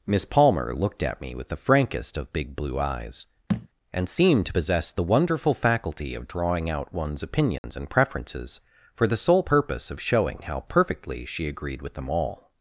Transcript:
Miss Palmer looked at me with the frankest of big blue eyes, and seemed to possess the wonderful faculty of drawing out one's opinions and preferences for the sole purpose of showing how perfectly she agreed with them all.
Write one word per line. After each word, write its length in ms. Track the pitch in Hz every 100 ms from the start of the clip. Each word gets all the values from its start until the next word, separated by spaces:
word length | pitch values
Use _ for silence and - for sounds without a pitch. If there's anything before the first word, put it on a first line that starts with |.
| -
Miss 180 | 98
Palmer 500 | - 143 147 85 58
looked 280 | 64 92 -
at 180 | 67 -
me 140 | 65
with 140 | 62 65
the 80 | 76
frankest 600 | - 135 135 62 - 76
of 160 | 67
big 220 | 78 67
blue 240 | 69 73 64
eyes, 480 | 71 62 57 - - _ _ - - _ _
and 160 | 90 92
seemed 380 | - 185 131 87
to 80 |
possess 400 | 92 80 85 -
the 120 | -
wonderful 500 | 85 117 - 160 156
faculty 640 | - 120 117 85 - 71
of 120 | 60 62
drawing 420 | 87 87 87 82
out 240 | 76 69
one's 300 | 87 76 71
opinions 540 | 80 - 143 80 - 69
and 140 | 69
preferences 720 | - 135 64 58 - 62 - _ _ _
for 140 | - 113
the 100 | 110
sole 260 | - 185
purpose 500 | - 147 - 65 -
of 100 | 71
showing 380 | - 117 78 -
how 180 | - 67
perfectly 600 | - 175 180 - - 62
she 220 | 62 - 78
agreed 340 | 71 73 65
with 120 | 69
them 160 | - 69
all. 400 | 82 65 - _ _